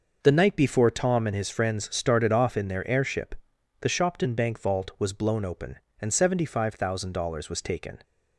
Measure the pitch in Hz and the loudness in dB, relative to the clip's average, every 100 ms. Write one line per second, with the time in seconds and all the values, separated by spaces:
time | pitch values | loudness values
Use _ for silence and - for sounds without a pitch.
0 | _ _ 143 147 202 - 135 - 117 - | _ _ 4 6 4 4 2 4 4 4
1 | 131 120 110 101 95 - 113 107 - - | 0 2 0 -2 -4 -2 0 -2 -6 -4
2 | - 117 113 110 123 110 98 95 - 127 | 2 2 4 4 2 0 -4 -6 -2 -2
3 | - - - - _ _ _ _ - - | -2 -4 -6 -12 _ _ _ _ -4 0
4 | 180 - 127 117 117 113 98 95 92 - | -2 -2 -4 0 -2 -2 -2 -2 -4 -6
5 | 101 101 107 110 98 85 64 - _ _ | -6 -2 -2 0 -4 -6 -10 -12 _ _
6 | 107 - 180 185 156 120 110 - 95 92 | -4 0 2 0 -2 -2 -2 -2 -4 -4
7 | 92 90 85 80 - 85 - 85 - - | -4 -4 -4 -6 -6 -8 -6 -6 -8 -16
8 | _ _ _ | _ _ _